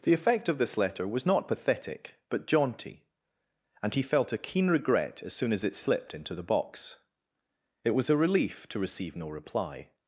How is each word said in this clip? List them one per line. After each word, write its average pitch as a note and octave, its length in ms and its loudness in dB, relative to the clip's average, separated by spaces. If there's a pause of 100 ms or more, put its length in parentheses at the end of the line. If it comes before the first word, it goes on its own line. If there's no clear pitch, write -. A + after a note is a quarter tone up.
The E3 100 6
effect G#3+ 360 2
of D3+ 80 0
this B2 200 2
letter G2 300 0
was A#2 180 -4
not F#3 240 2
pathetic - 680 -2 (140)
but - 160 -2
jaunty, - 600 0 (760)
and G#2+ 120 -2
he C#3 80 2
felt C3+ 300 2
a A2+ 60 -4
keen F#3 300 0
regret A2+ 540 2
as - 120 -4
soon A#2 180 0
as G2+ 140 0
it - 100 -2
slipped - 400 0
into D#2 200 -8
the F2 80 -8
box. - 560 -2 (840)
It A#2 80 0
was A#2 180 0
a D3+ 80 4
relief D#3+ 520 0
to A2 100 -6
receive F2+ 380 -4
no D#2+ 120 -8
reply. D2+ 600 -8 (160)